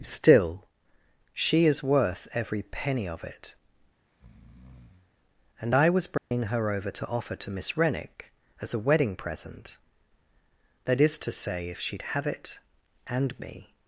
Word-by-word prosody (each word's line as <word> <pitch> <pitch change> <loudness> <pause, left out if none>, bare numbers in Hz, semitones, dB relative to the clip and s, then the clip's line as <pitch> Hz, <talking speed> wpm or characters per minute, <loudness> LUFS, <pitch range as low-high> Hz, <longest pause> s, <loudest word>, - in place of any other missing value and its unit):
Still, 85 +5 +5 0.7
she 165 +1 +3
is 145 -2 +2
worth 135 -10 +1
every 110 -3 -3
penny 125 +1 -4
of 80 -1 -9
it, - - -12 2.1
and 120 +3 +2
I 155 +6 +7
was 180 -1 +1
bringing 120 0 -3
her 110 -1 -1
over 100 0 -4
to - - -6
offer 120 -2 -5
to 100 - -2
Miss 95 +6 -5
Rennick 160 -5 -1 0.3
as - - -7
a 115 - -1
wedding 140 -3 +3
present, - - -9 1.1
that 130 +2 +2
is 155 +1 +5
to 120 - -4
say 90 -5 -2
if 90 - -10
she'd - - -5
have - - -1
it - - -6 0.5
and 130 +1 -2
me." - - -14
120 Hz, 145 wpm, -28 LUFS, 100-145 Hz, 2.1 s, I